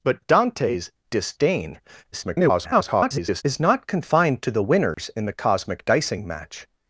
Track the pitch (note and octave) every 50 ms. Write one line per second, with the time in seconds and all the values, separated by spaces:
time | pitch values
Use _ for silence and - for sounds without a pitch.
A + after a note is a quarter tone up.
0 | _ C3 B2+ - _ - D#3 G3 A#3+ B3 - - C#3 G#2 - F2+ E2+ - _ _
1 | _ _ - G#2+ - - - _ C#3+ E3 F#3+ A#2+ D#2+ C#2+ C#2+ - _ - - -
2 | _ _ - - - F#2 E2+ F2 F#3 C#3+ F#2 F2+ - - C4 G#3+ - - - G2+
3 | - C4 - C#3+ E2+ G#3 F#3+ - - C#3+ C3 - D#3 F3+ B3 C4 _ - - F3
4 | C#3+ - D#3+ D#3+ F3 D#3 C3 - - C3+ A2 A2+ G2 G#2 D#3 G3+ D#3 F#2+ D#2 -
5 | - - - A2+ G#2+ G#2 - - - A#2 G2 F#2+ - - F#2 - _ - A2+ D3+
6 | D3+ - A#2 F#2+ G2 E2+ D#2+ D2+ D2+ _ - - - _ _ _ _